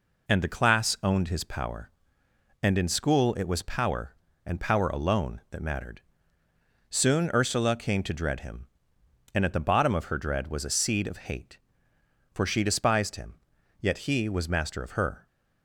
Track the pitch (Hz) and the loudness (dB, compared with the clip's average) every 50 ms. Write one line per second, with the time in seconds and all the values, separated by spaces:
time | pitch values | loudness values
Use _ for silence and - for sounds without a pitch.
0 | _ _ _ _ _ - 110 95 110 101 - - 127 117 113 110 110 - - - | _ _ _ _ _ 0 0 2 2 -2 -2 2 4 4 4 4 2 -2 -4 0
1 | - 98 95 95 90 82 90 78 - _ - - 64 58 57 57 57 _ _ _ | 2 2 2 2 2 0 -2 -6 -6 _ -6 -6 -6 -6 -6 -10 -14 _ _ _
2 | _ _ _ _ _ _ _ _ _ _ _ _ - 101 95 98 90 87 - - | _ _ _ _ _ _ _ _ _ _ _ _ 2 2 4 4 2 0 -2 0
3 | - 139 156 143 127 120 - - 95 82 90 85 - - - - 123 101 69 60 | 2 4 4 6 4 4 2 0 -2 -2 -2 -2 -2 -4 -4 -2 -2 0 -2 -2
4 | 57 - _ _ _ _ _ _ _ 78 85 87 - - 110 107 95 80 73 71 | -6 -10 _ _ _ _ _ _ _ -6 -6 -4 0 2 2 4 4 2 0 0
5 | 73 87 107 107 78 62 57 - _ _ - 76 76 80 71 65 60 60 55 - | 2 2 2 2 0 -2 -6 -10 _ _ -10 -6 -4 -4 -4 -4 -6 -10 -16 -18
6 | _ _ _ _ _ _ _ _ _ _ _ _ _ _ _ _ _ _ - - | _ _ _ _ _ _ _ _ _ _ _ _ _ _ _ _ _ _ -2 2
7 | - - 147 160 170 - - 117 127 - - 123 117 117 117 117 - 113 104 95 | 2 4 4 2 0 2 2 2 2 2 0 0 2 0 0 0 -2 0 0 0
8 | 92 - 85 76 85 73 67 65 - 65 57 58 64 _ _ _ _ _ _ _ | 0 -2 -4 -2 -2 -2 -2 -4 -8 -12 -12 -12 -16 _ _ _ _ _ _ _
9 | _ _ _ _ _ - - 98 98 87 - 85 73 - 92 117 147 143 101 82 | _ _ _ _ _ -2 0 0 0 2 0 0 2 4 4 4 4 2 2 0
10 | - - - 71 73 76 71 67 65 69 76 73 69 71 - - - - 110 101 | -2 -2 -6 -4 -2 -2 -2 -2 -4 -4 -6 -6 -4 -2 -2 -2 0 0 0 0
11 | 101 - - - - - 73 62 - _ - _ _ _ _ _ _ _ _ _ | -2 -4 -8 -10 -8 -8 -8 -8 -8 _ -20 _ _ _ _ _ _ _ _ _
12 | _ _ _ _ _ _ _ - 101 90 - 113 104 104 95 - - 120 110 107 | _ _ _ _ _ _ _ -2 -2 0 2 2 2 2 0 2 2 2 2 2
13 | 104 - - - 57 55 - _ _ _ _ _ _ _ _ _ - 98 87 - | 0 -2 -6 -10 -14 -14 -16 _ _ _ _ _ _ _ _ _ 0 0 0 0
14 | - - 143 127 107 110 98 90 82 80 90 82 80 - - - 64 - - - | -2 -2 0 0 0 0 0 -2 0 0 0 -2 -2 -2 -6 -8 -10 -4 -2 -2
15 | 95 65 - - _ _ _ _ _ _ _ _ | -2 -2 -2 -8 _ _ _ _ _ _ _ _